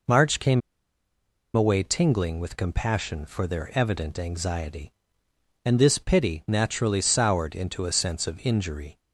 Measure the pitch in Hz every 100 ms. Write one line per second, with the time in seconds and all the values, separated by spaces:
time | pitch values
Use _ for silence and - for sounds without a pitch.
0 | - 123 147 - 139 127 _ _ _ _
1 | _ _ _ _ _ 113 107 95 95 -
2 | 170 104 85 82 87 - 92 - 113 107
3 | - 80 76 - 90 85 78 131 117 87
4 | 80 76 85 85 90 85 78 76 73 _
5 | _ _ _ _ _ _ 123 120 143 -
6 | - 185 110 78 - 107 110 - 113 98
7 | - - 113 90 80 92 92 - 90 -
8 | 92 82 - 82 131 113 82 73 71 -
9 | _